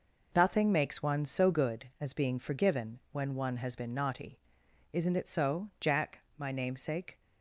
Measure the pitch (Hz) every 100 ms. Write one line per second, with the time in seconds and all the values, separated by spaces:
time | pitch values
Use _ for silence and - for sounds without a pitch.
0 | _ _ _ - 185 220 214 180 143 -
1 | 151 143 147 - 185 160 127 113 - _
2 | 143 - 131 127 - 139 196 135 110 120
3 | _ 143 139 131 131 123 127 123 120 127
4 | 139 123 - - _ _ _ _ _ -
5 | 170 180 - - 139 165 208 _ 156 143
6 | - - _ - 139 135 127 131 - 160
7 | - - _ _